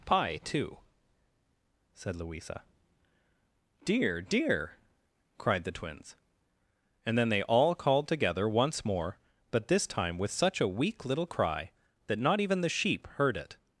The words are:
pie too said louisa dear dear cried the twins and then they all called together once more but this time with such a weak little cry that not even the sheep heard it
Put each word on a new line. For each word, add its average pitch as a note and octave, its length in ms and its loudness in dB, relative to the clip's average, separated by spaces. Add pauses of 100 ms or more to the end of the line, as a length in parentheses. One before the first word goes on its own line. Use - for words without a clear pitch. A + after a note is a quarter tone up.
pie B2 320 2
too - 420 -4 (1120)
said F#2+ 220 -6
louisa E2 480 -10 (1200)
dear B2+ 360 0
dear G2 560 -2 (600)
cried F#2+ 260 0
the F2+ 80 -6
twins - 440 -12 (880)
and A#2 120 2
then A#2 120 4
they G2+ 140 2
all C#3+ 320 4
called C#3+ 320 2
together G#2 400 0
once A#2 380 0
more F#2 320 -2 (320)
but A2+ 180 0
this G3 200 2
time F2 300 -2
with G2 140 -2
such - 300 0
a A#2+ 60 2
weak A#2+ 380 -2
little C#3 200 -2
cry D#2+ 460 -2 (360)
that G2+ 120 -2
not D#3+ 200 2
even F#3+ 220 0
the E3+ 80 0
sheep - 380 -2
heard C3+ 300 0
it - 200 -10 (240)